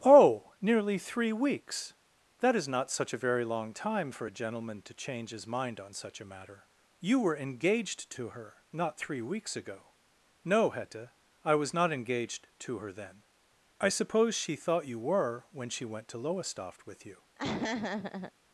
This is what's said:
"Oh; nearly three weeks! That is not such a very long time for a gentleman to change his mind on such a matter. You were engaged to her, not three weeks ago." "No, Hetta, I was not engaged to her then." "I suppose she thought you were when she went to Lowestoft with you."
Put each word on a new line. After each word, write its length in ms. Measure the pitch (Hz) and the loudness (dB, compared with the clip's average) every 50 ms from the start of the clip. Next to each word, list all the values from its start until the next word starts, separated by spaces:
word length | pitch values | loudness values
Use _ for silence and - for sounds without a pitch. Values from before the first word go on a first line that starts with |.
| - | 12
"Oh; 520 | 254 285 285 208 147 113 107 - - - _ | 12 12 12 12 10 8 2 -6 -18 -12 _
nearly 380 | - 208 233 220 202 208 202 | 2 2 2 4 2 0 -2
three 340 | 180 - - - 240 233 220 | -2 -4 -4 -2 0 0 0
weeks! 600 | 220 214 269 285 202 - _ - - - - - - _ _ _ _ _ _ _ _ _ | 0 0 0 0 0 -2 _ -8 -8 -8 -8 -10 -16 _ _ _ _ _ _ _ _ _
That 160 | - 254 240 | 2 2 2
is 120 | 214 151 | 2 0
not 220 | 135 131 123 135 - | 0 -2 -2 -2 -2
such 240 | - - 135 - - | -2 -4 -2 -4 -4
a 80 | 117 | -2
very 240 | - 123 123 120 120 | 0 2 2 2 0
long 260 | 113 117 113 110 110 | 0 -2 -4 -4 -6
time 400 | 107 - - 214 220 208 165 135 | -10 -6 -6 -4 -2 -2 -4 -4
for 140 | 120 - 120 | -8 -8 -10
a 80 | 107 | -10
gentleman 480 | 98 - 117 110 117 117 113 113 107 101 - | -6 -6 -6 -6 -4 -6 -8 -8 -10 -12 -14
to 100 | - 117 | -18 -16
change 380 | - - - 131 117 113 104 | -12 -10 -8 -8 -8 -8 -10
his 140 | 113 107 95 | -12 -14 -10
mind 320 | 113 120 127 131 123 113 | -6 -4 -4 -4 -4 -6
on 140 | 101 98 101 | -10 -14 -14
such 300 | 98 - - 101 - - | -14 -12 -12 -12 -14 -14
a 80 | 107 98 | -16 -14
matter. 400 | 95 95 95 95 101 98 - _ _ _ _ _ _ _ | -16 -18 -18 -18 -20 -20 -20 _ _ _ _ _ _ _
You 200 | - 180 254 269 | -2 0 2 2
were 160 | 233 170 156 | 2 2 0
engaged 760 | 143 135 135 131 117 151 180 214 240 208 - - - - _ | 0 -4 -8 -6 0 0 2 2 2 -2 -6 -10 -10 -12 _
to 180 | - - 120 104 | -10 -10 -10 -10
her, 340 | - 123 110 104 - - _ _ | -10 -14 -16 -16 -20 -20 _ _
not 260 | - 156 175 156 - | -4 -4 -4 -4 -4
three 220 | - - - 156 127 | -8 -8 -6 -6 -6
weeks 380 | 110 127 190 220 - - - | -4 -6 -6 -8 -8 -8 -10
ago." 340 | 117 101 107 98 98 - - _ _ _ _ _ _ _ _ _ _ | -8 -10 -10 -14 -14 -18 -20 _ _ _ _ _ _ _ _ _ _
"No, 280 | _ 82 196 - 208 151 | _ 2 4 4 4 2
Hetta, 420 | - 123 101 - - 110 117 123 _ _ _ _ _ _ _ | 0 -4 -10 -8 -12 -14 -14 -14 _ _ _ _ _ _ _
I 120 | 160 156 | 4 4
was 180 | 147 147 127 - | 4 4 2 2
not 180 | 170 175 170 | 2 2 2
engaged 560 | 156 131 113 113 123 120 117 110 - - - _ _ _ | 2 -2 -2 -2 -2 -2 -2 -4 -8 -12 -14 _ _ _
to 180 | - - 123 | -8 -6 -6
her 160 | 95 101 104 90 | -6 -6 -10 -10
then." 300 | 104 101 92 92 101 _ _ _ _ _ _ _ _ _ _ _ | -12 -14 -14 -16 -20 _ _ _ _ _ _ _ _ _ _ _
"I 120 | _ - 98 | _ 0 0
suppose 460 | - - 220 - - 220 226 233 - | 2 0 -2 0 4 2 4 4 2
she 200 | - - - 151 | -2 -4 -4 -6
thought 320 | - - - 165 175 147 | -4 0 0 0 0 0
you 100 | 139 120 | -4 -8
were 500 | 113 113 143 185 202 151 120 117 120 - _ | -4 -2 0 2 2 2 0 -2 -6 -12 _
when 160 | - 143 123 | -10 -10 -8
she 160 | 120 - - 127 | -8 -6 -8 -8
went 240 | 110 110 107 110 - | -8 -8 -10 -10 -10
to 80 | - | -12
Lowestoft 680 | 117 120 151 185 190 - - - - 95 90 - - - | -6 -4 -4 -4 -4 -6 -8 -8 -8 -10 -12 -12 -16 -18
with 180 | 107 95 - - | -20 -18 -18 -18
you." 200 | 104 92 - _ _ _ - 202 - 214 185 - 220 233 233 214 190 196 214 185 190 - 190 185 - _ _ _ _ | -20 -20 -20 _ _ _ -8 -6 -6 -4 -4 -4 -4 -4 -4 -4 -4 -6 -6 -6 -8 -10 -10 -10 -12 _ _ _ _